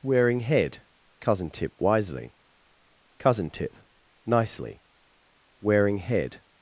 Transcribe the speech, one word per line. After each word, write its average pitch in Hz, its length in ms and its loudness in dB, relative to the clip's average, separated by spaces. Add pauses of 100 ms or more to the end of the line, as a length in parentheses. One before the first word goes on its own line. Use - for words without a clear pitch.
Wearing 123 360 2
head. 113 400 0 (400)
Cousin 90 300 0
tip - 320 -6
wisely. 90 520 0 (840)
Cousin 107 320 0
tip. - 260 -8 (500)
Nicely. 113 560 -2 (800)
Wearing 101 380 2
head. 90 420 -4 (220)